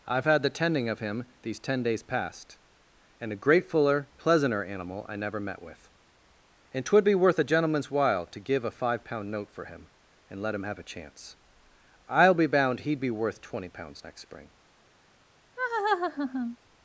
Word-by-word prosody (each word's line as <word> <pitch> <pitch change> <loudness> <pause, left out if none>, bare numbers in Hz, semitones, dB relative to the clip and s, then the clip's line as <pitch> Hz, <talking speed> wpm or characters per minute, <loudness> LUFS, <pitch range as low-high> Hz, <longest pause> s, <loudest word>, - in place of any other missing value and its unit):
I've 130 +3 -1
had 155 -2 +5
the 140 - +2
tending 155 -6 0
of 110 - -4
him 110 +3 -5 0.2
these 110 -2 -7
ten 130 +2 -2
days 115 -3 -1
past, - - -6 0.6
and 115 -2 -8
a 105 - -6
gratefuller, 145 - +4
pleasanter 140 -11 +3
animal 95 0 -9
I 105 - -9
never 105 +1 -5
met 100 -2 -8
with, - - -19 0.8
and 130 0 -4
'twould 210 +7 +6
be 205 0 +5
worth 185 -2 +5
a 155 - +4
gentleman's 155 -3 +1
while 140 -11 +2
to 105 - -15
give 135 +4 -1
a - - -3
five 120 -1 -2
pound 110 -3 -8
note 105 -1 -7
for - - -12
him, - - -18 0.4
and 95 - -12
let 110 0 -3
him 100 - -6
have 100 -1 -7
a - - -14
chance. - - -14 0.7
I'll 185 +1 +8
be 165 -3 +3
bound 135 -4 +2
he'd 150 -1 -3
be 130 -1 -2
worth 110 0 -4
twenty - - -10
pounds - - -15
next - - -16
spring." - - -18
125 Hz, 180 wpm, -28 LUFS, 105-150 Hz, 0.8 s, I'll